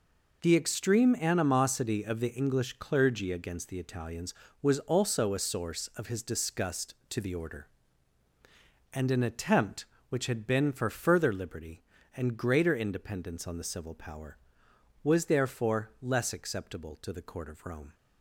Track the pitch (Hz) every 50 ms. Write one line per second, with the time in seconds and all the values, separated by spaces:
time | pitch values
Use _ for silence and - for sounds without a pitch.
0 | _ _ _ _ _ _ _ _ - 170 170 160 156 - - - - 190 196 226
1 | 254 254 247 180 160 165 175 180 160 143 131 131 135 131 - - 127 110 110 104
2 | 104 107 113 113 120 120 120 123 135 139 131 131 123 - - _ - - 156 139
3 | 135 131 120 104 101 90 90 87 87 95 87 85 - - 98 90 85 - - 87
4 | 80 82 85 82 87 90 - - - - _ _ - 143 135 143 - - 160 190
5 | 208 196 - - 117 101 98 95 - - - 95 87 82 80 - - - - -
6 | 107 - 120 113 - - 113 - - - _ - 101 92 87 - - - - _
7 | _ _ - - 98 95 90 85 82 78 - 73 - _ _ _ _ _ _ _
8 | _ _ _ _ _ _ _ _ - _ _ - _ _ _ _ _ _ - 131
9 | 131 127 131 123 123 113 113 - - 160 214 170 110 98 - - - _ _ _
10 | _ _ - 120 - - 123 113 107 - 127 135 147 147 131 - 120 104 - -
11 | - 165 175 180 160 127 101 92 92 85 - 82 80 82 82 - _ _ _ _
12 | _ _ _ - 127 123 117 110 - 120 127 151 170 170 151 117 110 104 92 95
13 | - - 104 92 85 90 82 82 - 92 85 82 82 - - 90 80 80 80 -
14 | - 82 78 78 78 73 - _ _ _ _ _ _ _ _ _ _ _ _ _
15 | - 143 160 170 165 - 165 139 135 127 - - 120 110 110 110 113 - - _
16 | - 123 131 123 113 - - - - - - 98 - - - 87 78 78 76 -
17 | - - 85 87 82 - - 87 80 78 78 - - 92 82 76 73 73 - _
18 | _ _ _ _